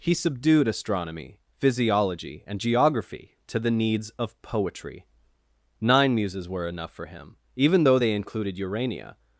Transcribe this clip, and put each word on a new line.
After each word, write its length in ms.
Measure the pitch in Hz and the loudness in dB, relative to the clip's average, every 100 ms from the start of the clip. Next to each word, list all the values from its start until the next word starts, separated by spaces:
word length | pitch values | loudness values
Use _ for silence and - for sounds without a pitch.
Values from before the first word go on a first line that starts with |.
He 120 | - | 0
subdued 520 | 170 170 127 147 156 117 | 0 0 0 4 4 4
astronomy, 680 | 104 - 95 82 82 65 - _ _ | 0 -4 -4 -4 -10 -14 -18 _ _
physiology, 840 | 139 123 117 104 101 87 76 76 - | 0 2 2 2 2 -2 -10 -14 -10
and 120 | 101 | -4
geography 800 | 117 117 151 135 - 123 - _ - | 0 2 2 2 -6 -16 -18 _ -6
to 120 | 117 | -2
the 100 | 117 | 0
needs 380 | 113 110 110 107 - | 0 0 0 -4 -8
of 240 | 117 _ | -8 _
poetry. 640 | - 113 92 - 73 - _ _ _ _ _ _ _ _ | -6 -2 -2 -6 -14 -16 _ _ _ _ _ _ _ _
Nine 340 | 113 131 139 117 | 2 4 4 2
Muses 320 | 101 95 87 | 0 -4 -6
were 180 | 92 87 | -6 -6
enough 280 | 87 82 | -6 -10
for 140 | - 85 | -10 -14
him, 280 | 85 73 _ _ - | -14 -18 _ _ 0
even 260 | 143 180 | 4 6
though 160 | 143 131 | 6 6
they 160 | 117 | 4
included 460 | 104 101 113 101 92 | 0 -4 -4 -4 -4
Urania. 580 | 92 107 127 80 52 - _ | -4 -4 -4 -6 -10 -20 _